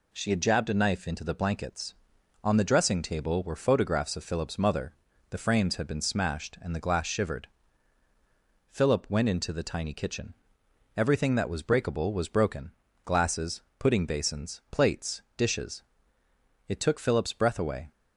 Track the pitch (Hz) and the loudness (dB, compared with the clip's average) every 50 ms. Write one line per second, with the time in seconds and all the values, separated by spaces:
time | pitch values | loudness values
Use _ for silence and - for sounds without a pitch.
0 | _ _ _ - - 104 98 87 87 110 107 117 113 113 107 101 107 104 90 - | _ _ _ -8 -2 0 0 2 4 4 4 4 4 2 2 2 4 2 2 0
1 | - 85 82 - 80 80 80 - 95 98 104 - - 65 _ - - - - _ | -4 -8 -6 -4 -4 -6 -2 0 0 0 0 -2 -6 -10 _ -12 -12 -12 -14 _
2 | _ _ _ _ _ _ _ _ - 107 107 107 101 90 123 156 175 - 98 87 | _ _ _ _ _ _ _ _ 0 4 4 4 4 4 4 4 4 4 0 0
3 | 80 - 85 78 69 80 82 92 87 85 80 - - - 135 131 101 80 82 73 | 0 -2 -4 -4 0 0 0 0 -2 -4 -8 -2 2 4 4 4 4 2 2 0
4 | 73 - - 80 - - 90 82 80 - - - 95 104 87 76 65 - _ _ | 0 -2 -6 -10 -6 -4 -2 -2 -2 -4 -2 2 2 2 2 2 -4 -6 _ _
5 | _ _ _ _ _ _ - 92 - 113 113 113 98 90 - - 80 73 80 76 | _ _ _ _ _ _ -10 -4 -2 0 2 2 2 0 -2 -4 -6 -6 -6 -4
6 | - - - 101 95 82 73 76 - - - - - 85 82 80 - 90 87 85 | -4 -2 -2 0 0 0 -2 -4 -10 -14 -16 -12 -8 -6 -6 -4 0 0 0 0
7 | 80 - - - 104 80 76 - - _ _ _ _ _ _ _ _ _ _ _ | 0 -2 -2 -2 -2 -2 -4 -8 -8 _ _ _ _ _ _ _ _ _ _ _
8 | _ _ _ _ _ _ _ _ _ _ _ _ _ _ - - 135 143 120 92 | _ _ _ _ _ _ _ _ _ _ _ _ _ _ 0 2 4 4 4 2
9 | - - 98 107 120 113 92 85 - - 82 80 82 - - 87 80 78 71 - | 0 0 0 2 2 2 2 0 -2 -2 -4 -6 -6 -4 -4 -4 -4 -4 -6 -6
10 | - 95 - - - 104 - _ _ _ _ _ _ _ _ _ _ _ _ 104 | -6 -6 -6 -8 -12 -14 -16 _ _ _ _ _ _ _ _ _ _ _ _ 0
11 | 110 127 147 - 147 135 127 117 85 65 85 80 - - 117 127 - - 73 78 | 2 2 2 2 2 2 2 2 0 0 -4 -6 0 2 2 2 2 -2 -4 -2
12 | 78 98 107 95 80 - - 110 110 98 - 76 69 80 _ _ _ _ _ _ | -2 -2 0 -2 -4 0 2 2 2 2 0 -6 -12 -14 _ _ _ _ _ _
13 | _ - 90 87 87 85 - - 82 82 - - _ _ _ _ - 131 127 101 | _ 0 2 2 2 2 0 -4 -4 -6 -6 -10 _ _ _ _ 2 2 2 2
14 | 85 76 78 73 71 - 76 73 73 - - - _ _ - - 143 101 73 - | 2 0 -2 -2 -2 -4 -6 -6 -10 -12 -14 -16 _ _ 0 2 4 4 2 0
15 | - - - - _ _ _ - 117 113 - - 64 - - - _ _ _ _ | -8 -10 -10 -10 _ _ _ -2 0 0 0 -4 -6 -8 -10 -14 _ _ _ _
16 | _ _ _ _ _ _ _ _ _ _ _ _ _ - 101 - - 156 151 - | _ _ _ _ _ _ _ _ _ _ _ _ _ -8 -6 0 0 0 0 2
17 | - 131 120 117 110 - - _ 110 120 - - 87 76 67 64 76 76 _ _ | 0 2 2 2 2 0 -2 _ 2 2 2 0 -2 -2 -4 -6 -10 -12 _ _
18 | _ _ _ | _ _ _